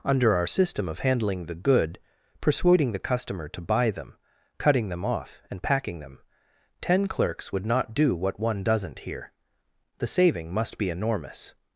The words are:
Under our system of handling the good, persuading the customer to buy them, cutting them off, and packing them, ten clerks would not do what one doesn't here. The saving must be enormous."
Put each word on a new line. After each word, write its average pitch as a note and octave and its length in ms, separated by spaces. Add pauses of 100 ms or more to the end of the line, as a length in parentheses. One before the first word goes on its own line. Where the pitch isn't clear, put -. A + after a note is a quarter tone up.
Under B2 320
our F2 120
system G#2 420
of D#2+ 140
handling G#2+ 460
the E2 80
good, F#2 440 (420)
persuading D#3 520
the G2 60
customer G2 500
to - 120
buy A2+ 300
them, C#2 260 (400)
cutting B2+ 320
them F2+ 160
off, G#2 360 (100)
and F#2+ 100
packing A2 380
them, C2+ 200 (640)
ten G3 260
clerks - 460
would F#2+ 140
not A#2 300
do C#3 200
what F#2 240
one G#2 240
doesn't G2+ 360
here. C2+ 340 (680)
The A#2 80
saving G2 460
must G#2+ 240
be G2 120
enormous." F#2 680 (200)